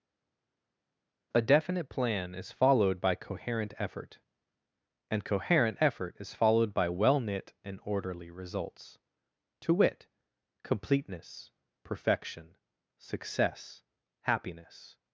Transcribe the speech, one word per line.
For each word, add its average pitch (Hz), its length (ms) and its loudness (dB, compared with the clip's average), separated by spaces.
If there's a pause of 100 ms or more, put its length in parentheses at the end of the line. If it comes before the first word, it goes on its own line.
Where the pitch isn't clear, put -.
(1300)
A 120 80 6
definite 151 460 2
plan 98 480 -2
is - 160 -10
followed 107 480 4
by 92 160 2
coherent 107 640 -6
effort; - 400 -8 (920)
and 107 140 0
coherent 113 560 2
effort 123 380 -2
is - 160 -12
followed 113 400 2
by 90 160 2
well 110 300 2
knit 104 340 -6 (100)
and 98 200 -10
orderly 92 480 -6
results, 90 680 -8 (600)
to - 120 -2
wit, 180 360 2 (560)
completeness, - 880 -4 (320)
perfection, 92 760 -4 (400)
success, - 840 -4 (380)
happiness. - 760 -6 (160)